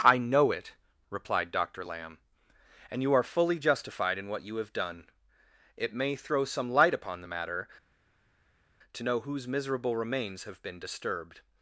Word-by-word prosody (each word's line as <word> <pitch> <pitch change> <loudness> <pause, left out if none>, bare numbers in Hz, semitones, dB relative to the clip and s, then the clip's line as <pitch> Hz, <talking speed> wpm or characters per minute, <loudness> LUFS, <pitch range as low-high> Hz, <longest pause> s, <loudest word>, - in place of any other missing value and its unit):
"I 125 - +11
know 130 +4 +5
it," - - -5 0.4
replied - - -1
Doctor - - -1
Lamb; 85 -2 -9 0.7
"and 125 +1 -3
you 135 +1 +2
are 125 -2 +7
fully 170 0 +2
justified 140 -10 +2
in 100 +1 -7
what 105 - -4
you 110 +2 -8
have 110 -1 -4
done. 85 -4 -4 0.7
It - - -2
may 140 +1 0
throw 135 0 0
some 125 -2 -3
light 150 +6 +8
upon 90 -1 -5
the 85 - -14
matter, 85 0 -4 1.2
to 120 - -8
know 120 0 +1
whose 140 -1 -6
miserable 130 -2 -1
remains 115 -4 -2
have - - -12
been 90 - -8
disturbed." - - -6
120 Hz, 165 wpm, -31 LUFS, 95-135 Hz, 1.2 s, I